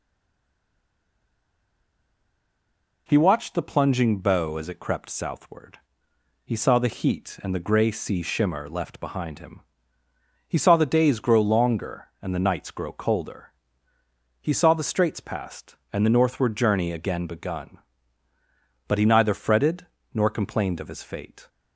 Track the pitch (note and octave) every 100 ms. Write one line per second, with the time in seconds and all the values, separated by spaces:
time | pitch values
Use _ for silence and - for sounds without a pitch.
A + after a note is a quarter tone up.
0 | _ _ _ _ _ _ _ _ _ _
1 | _ _ _ _ _ _ _ _ _ _
2 | _ _ _ _ _ _ _ _ _ _
3 | _ D3 E3+ G#3+ - - - D3+ C#3 B2+
4 | A#2+ G2+ F#2+ F#2 D#2+ D#2 D#2+ F2 - E2+
5 | - - D#2 C2+ - - - - _ _
6 | _ _ _ _ - A#2 - B2 A#2+ -
7 | D3 F#2+ - - G2 F#2 F2 G#2+ A2 -
8 | - F#2 E2 - G2 D2 D2 E2+ E2 -
9 | D#2 F#2+ E2 D2 D#2 - _ _ _ _
10 | _ _ _ _ _ D#3+ - E3+ D3 D#3+
11 | D#3+ A2 - A2+ G#2 A2 B2 G#2+ C#2 G#1+
12 | - _ F#2+ F#2 F#2+ E2+ - - D#2 -
13 | - G#2 D2+ - - _ _ _ _ _
14 | _ _ _ _ - C#3 D#3+ D#3+ D3 -
15 | F3 - - D#2+ C2 - - _ _ G2+
16 | A2 A#2+ B2 - B2 G#2 A#2 G2 F2 E2
17 | F2+ F2 E2+ E2 F#2 D#2+ C#2+ - _ _
18 | _ _ _ _ _ _ _ _ _ G#2
19 | G#2+ A2+ G#2+ G2 - A2 D3 F3 - _
20 | _ A2+ G#2+ - G2 - G2 E2+ D#2+ -
21 | - D2+ D2 - - _ _